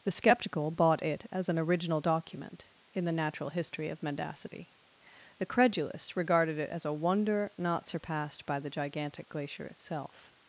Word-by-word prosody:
The 195 - +1
skeptical 165 -6 +4
bought 165 -1 +5
it 150 - -2
as 185 0 -3
an 175 -2 +2
original 170 -1 +2
document 160 +1 -2 0.3
in 185 - -1
the 170 - 0
natural 155 -3 -2
history 155 -1 -3
of - - -8
mendacity. 145 -1 -6 0.7
The - - -2
credulous 215 - +2
regarded 165 -3 +4
it 150 - -2
as 170 -1 -6
a 150 - -1
wonder 205 +6 +2
not 170 -1 -1
surpassed 150 -3 -5
by 140 -1 -1
the 145 0 -7
gigantic 145 0 -5
glacier 145 -2 -7
itself. - - -9
165 Hz, 160 wpm, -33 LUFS, 150-175 Hz, 0.7 s, bought